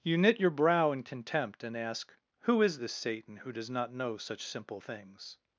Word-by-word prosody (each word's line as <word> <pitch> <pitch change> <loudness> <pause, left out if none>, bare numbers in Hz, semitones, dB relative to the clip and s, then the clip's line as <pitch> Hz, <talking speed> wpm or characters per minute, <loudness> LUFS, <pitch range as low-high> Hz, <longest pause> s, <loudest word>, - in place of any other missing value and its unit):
You 165 -2 +2
knit 220 +5 +7
your 185 -2 +6
brow 160 0 +5
in 135 -3 -5
contempt 125 -2 -4
and 115 0 -6
ask: 115 0 -6 0.3
Who 235 -2 +5
is 180 -9 +3
this 120 -1 -5
Satan 110 -2 -5
who 105 +6 -10
does 115 -1 -8
not 120 -1 -3
know 125 -3 -4
such - - -8
simple 100 - -8
things? 100 -3 -13
125 Hz, 205 wpm, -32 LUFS, 115-165 Hz, 0.3 s, knit